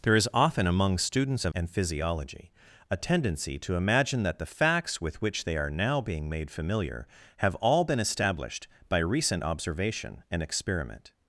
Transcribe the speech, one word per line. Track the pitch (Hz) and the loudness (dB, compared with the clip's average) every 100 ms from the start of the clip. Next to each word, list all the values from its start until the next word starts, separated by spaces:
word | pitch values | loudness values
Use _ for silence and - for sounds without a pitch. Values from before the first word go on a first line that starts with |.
There | 113 | 6
is | 110 104 | 4 4
often | 117 156 - | 4 4 4
among | 92 90 98 90 | 4 4 4 2
students | - 131 135 127 | 0 0 0 0
of | 87 | 0
and | 87 85 | -2 -2
physiology | - 87 76 82 82 67 - - _ - - _ | 0 -2 0 0 -2 -4 -12 -18 _ -20 -20 _
a | 92 | -6
tendency | - 175 120 76 - 69 | 0 2 2 -2 -4 -6
to | - 87 | -2 0
imagine | 95 123 139 127 | 4 2 2 0
that | 95 - | 0 -2
the | 80 | -8
facts | - 156 170 - - | 0 2 2 -2 -4
with | 82 - | -6 -2
which | 107 - | -4 -2
they | - 80 | -4 -2
are | 73 | -2
now | 76 110 143 | -2 0 0
being | 107 80 76 | -2 -4 -4
made | 78 78 | -4 -6
familiar | - 80 110 78 60 - - - - | -4 -2 -2 -2 -6 -14 -20 -20 -2
have | 101 - | -2 2
all | 110 160 | 2 4
been | 165 131 | 2 0
established | 104 - 101 80 62 - - - - | 0 0 -2 -2 -6 -10 -14 -20 0
by | 87 | 2
recent | 82 139 - 90 | 2 2 0 0
observation | 78 80 - 78 104 - - 50 _ | -2 -2 -4 -2 -4 -4 -10 -14 _
and | 87 | -4
experiment. | 78 - - 90 62 52 - _ | -2 -4 -2 -2 -4 -10 -20 _